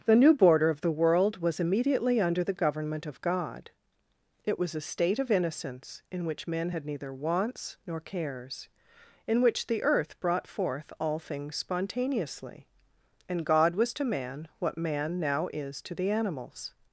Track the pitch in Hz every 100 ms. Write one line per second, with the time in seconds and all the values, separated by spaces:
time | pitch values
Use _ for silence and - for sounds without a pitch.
0 | - 226 277 294 185 156 160 151 170 151
1 | 165 170 202 196 170 160 170 208 262 285
2 | 247 247 175 175 175 190 160 151 151 156
3 | 151 - 175 180 143 120 - _ _ _
4 | _ _ _ _ - 196 175 156 - -
5 | 175 220 262 196 170 - 147 127 - -
6 | _ 180 170 151 - 165 170 170 147 143
7 | 139 135 151 175 220 - - - - 165
8 | - 190 151 127 131 - - _ _ -
9 | - _ - 233 247 226 - 226 285 247
10 | 147 - 180 175 - - 170 135 - -
11 | 160 156 - 143 147 - - 180 196 247
12 | 262 262 147 - 131 - - _ _ _
13 | _ _ - 175 156 156 165 170 240 -
14 | 269 156 127 139 160 _ 175 - 165 147
15 | 156 180 151 143 180 - 139 139 - 160
16 | 190 214 220 143 120 - - _ _